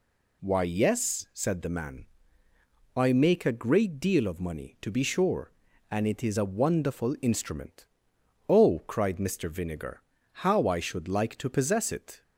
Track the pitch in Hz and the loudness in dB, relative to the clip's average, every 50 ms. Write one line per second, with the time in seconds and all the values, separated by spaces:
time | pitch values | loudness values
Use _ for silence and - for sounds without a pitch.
0 | _ _ _ _ _ _ _ _ - 95 95 92 90 87 85 92 117 185 240 240 | _ _ _ _ _ _ _ _ -2 0 2 2 2 0 2 2 4 4 2 0
1 | - - - - - _ _ - - 117 95 90 87 85 87 85 78 71 67 65 | -2 -4 -4 -6 -8 _ _ -4 -2 -2 -2 -2 -4 -4 -4 -4 -6 -8 -10 -14
2 | - _ _ _ _ _ _ _ _ _ _ _ _ _ _ _ _ _ _ 127 | -18 _ _ _ _ _ _ _ _ _ _ _ _ _ _ _ _ _ _ 0
3 | 127 131 127 127 143 165 180 175 - 147 120 117 - 113 143 208 233 190 156 131 | 2 4 4 6 6 4 4 2 0 -2 -2 -2 0 2 4 4 4 0 -4 -4
4 | 156 190 196 151 113 98 82 82 90 87 85 73 67 - _ _ - 113 98 127 | -2 2 2 2 2 0 -4 -4 -6 -6 -6 -6 -10 -14 _ _ -10 -4 -2 -2
5 | 123 - - - 185 175 110 69 - - _ _ _ _ _ _ _ _ 104 107 | -2 0 0 0 0 0 0 -4 -6 -10 _ _ _ _ _ _ _ _ -4 -2
6 | 107 107 104 - 120 113 101 110 104 95 95 101 131 160 175 165 139 139 - - | 0 0 -2 0 -2 -2 0 0 -2 -2 0 0 2 2 2 2 0 -2 -4 -2
7 | 117 117 151 - - 123 107 - - - 82 71 76 - _ - - _ _ _ | -4 -4 -4 0 0 0 0 0 -4 -8 -8 -10 -10 -14 _ -20 -20 _ _ _
8 | _ _ _ _ _ _ _ _ _ - 180 214 220 143 87 78 - - - 117 | _ _ _ _ _ _ _ _ _ 4 6 8 8 6 4 0 -4 -6 -2 0
9 | 104 98 92 90 98 95 - - - 85 78 92 87 82 80 78 - 65 - - | 0 0 0 0 -2 -4 -2 -4 -8 -6 -4 -4 -4 -6 -6 -6 -8 -10 -10 -12
10 | _ _ _ _ _ _ _ - - 180 208 208 135 95 90 87 - - - 92 | _ _ _ _ _ _ _ -4 0 2 2 2 2 2 0 0 -4 -6 -8 -6
11 | 80 90 95 104 110 117 - - - 123 - 143 131 143 202 233 - - - - | -6 -2 0 0 0 -2 -4 -8 -8 -2 -2 0 0 2 0 0 0 -4 -6 -8
12 | _ - - - _ _ _ | _ -14 -20 -20 _ _ _